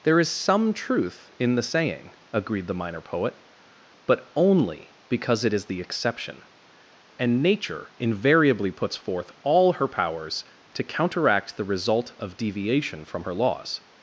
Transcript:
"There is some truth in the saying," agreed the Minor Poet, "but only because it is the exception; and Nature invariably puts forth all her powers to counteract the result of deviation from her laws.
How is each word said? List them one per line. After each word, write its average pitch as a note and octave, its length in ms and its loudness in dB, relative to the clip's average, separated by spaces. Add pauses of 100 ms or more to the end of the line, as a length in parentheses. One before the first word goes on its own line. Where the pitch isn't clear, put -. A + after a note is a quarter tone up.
"There D#3+ 160 6
is E3 100 2
some G#3+ 440 2
truth - 640 -4
in B2 160 2
the A#2+ 80 2
saying," A#2 540 -4 (180)
agreed G#2 320 -2
the F#2+ 80 -4
Minor F2 280 -6
Poet, F#2 360 -4 (720)
"but - 280 2
only C#3+ 640 2 (120)
because A#2 360 0
it G#2+ 80 4
is G2+ 140 -2
the F#2 120 -4
exception; - 640 -6 (800)
and B2 240 2
Nature G3 560 -2
invariably A#2 720 2
puts - 240 -4
forth - 360 -6 (120)
all F3 300 4
her C3 140 -2
powers E2 560 -4 (300)
to - 100 -6
counteract D3+ 720 0
the G#2+ 100 -6
result G2+ 520 0
of F#2 200 -10
deviation G#2 680 -4
from E2+ 200 -8
her F2+ 100 -6
laws. G#2 480 -2 (220)